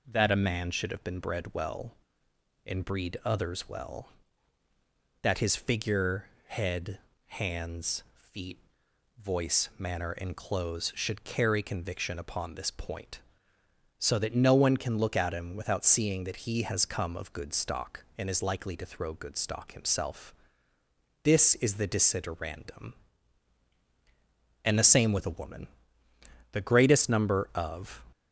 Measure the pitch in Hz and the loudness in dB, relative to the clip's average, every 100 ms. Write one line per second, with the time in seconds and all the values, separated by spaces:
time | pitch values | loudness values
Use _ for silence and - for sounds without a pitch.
0 | - 113 107 101 98 87 87 - - - | -2 2 4 4 4 0 -4 -4 -4 -6
1 | - 92 87 87 87 - 80 - 117 - | -6 -6 -4 -4 -4 -4 -4 -4 -10 -14
2 | _ _ _ _ _ _ - 95 87 98 | _ _ _ _ _ _ -6 -6 -2 -2
3 | 87 - - 107 87 90 - - - - | -2 -4 -2 -2 -2 -4 -8 -10 -10 -12
4 | - _ _ _ _ _ _ _ _ _ | -14 _ _ _ _ _ _ _ _ _
5 | _ _ 113 95 104 - - 117 110 101 | _ _ 0 2 0 0 -2 -2 0 2
6 | 92 95 - _ _ - 95 87 90 101 | 2 -2 -8 _ _ -4 -2 -2 -6 -12
7 | _ _ _ - 101 85 85 85 - - | _ _ _ -6 -4 -4 -6 -6 -6 -6
8 | - _ _ 104 92 - _ _ _ _ | -10 _ _ -12 -12 -14 _ _ _ _
9 | _ - 101 90 82 - - - 92 87 | _ -12 -4 -2 0 -2 -2 -6 -6 -4
10 | 87 - 95 - - 95 87 85 - - | -6 -6 -8 -8 -4 -4 -4 -6 -8 -6
11 | - 104 - - 113 107 - 92 90 90 | -6 -6 -6 0 2 2 -2 -6 -6 -6
12 | - 87 87 92 87 80 80 - - 80 | -6 -6 -6 -6 -6 -8 -10 -8 -8 -8
13 | - - - _ _ _ _ _ _ _ | -10 -18 -20 _ _ _ _ _ _ _
14 | - 113 110 120 131 135 135 131 120 110 | 0 0 2 4 6 8 6 4 0 0
15 | 110 98 87 87 87 95 - 95 - - | 2 2 0 -2 -6 -8 -2 2 4 4
16 | 104 95 92 90 - 117 107 98 - - | 2 -2 -6 -8 -4 -4 -2 -2 -2 -2
17 | 87 87 101 - 73 - - 67 62 - | -4 -6 -10 -10 -6 -4 -4 -6 -6 -16
18 | - - 95 92 95 98 98 80 92 - | -16 -8 -4 -2 -2 -2 -6 -8 -10 -8
19 | 82 80 73 - - - - - - - | -8 -6 -10 -8 -6 -8 -10 -8 -4 -2
20 | 73 - - - _ _ _ _ _ _ | -2 -8 -20 -20 _ _ _ _ _ _
21 | _ _ 147 156 - - 117 101 101 98 | _ _ 4 6 6 4 0 -2 -2 2
22 | - 92 85 82 80 76 - - 110 - | 2 2 -6 -8 -8 -10 -14 -12 -14 -14
23 | _ _ _ _ _ _ _ _ _ _ | _ _ _ _ _ _ _ _ _ _
24 | _ _ _ _ _ _ 110 107 110 135 | _ _ _ _ _ _ 2 4 6 6
25 | 113 101 90 80 71 76 - - _ _ | 6 2 -2 -8 -12 -12 -14 -18 _ _
26 | _ _ - - - 107 98 120 131 143 | _ _ -20 -20 -6 -6 6 8 10 8
27 | - 110 104 98 - - 80 82 - - | 6 2 4 2 0 -4 -4 -8 -12 -14
28 | - - _ | -20 -20 _